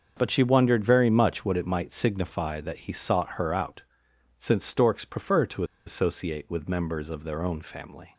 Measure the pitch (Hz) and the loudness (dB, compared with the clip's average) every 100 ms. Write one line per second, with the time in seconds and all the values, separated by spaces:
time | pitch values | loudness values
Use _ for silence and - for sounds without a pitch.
0 | _ - 123 - 123 131 123 117 104 123 | _ -4 0 2 4 6 6 4 6 6
1 | 120 113 113 - 104 90 85 90 80 - | 6 6 4 2 -2 -2 0 -2 -4 -2
2 | 120 98 87 - 80 76 78 80 - 92 | -2 0 -4 -4 -4 -6 -8 -10 -10 -8
3 | - 95 87 - 82 90 87 - _ _ | 0 0 0 -4 -2 -2 -4 -10 _ _
4 | _ _ _ _ - 107 - - 120 101 | _ _ _ _ 0 0 0 2 2 2
5 | - 117 - 196 117 - 87 _ - - | -8 -12 0 0 2 -4 -6 _ -12 -2
6 | 90 - 87 76 - 85 80 90 82 80 | -2 0 -6 -8 -6 -6 -4 -2 -2 -4
7 | 76 78 78 78 90 80 76 - - - | -6 -8 -6 -4 -2 -4 -8 -14 -16 -18
8 | 90 | -20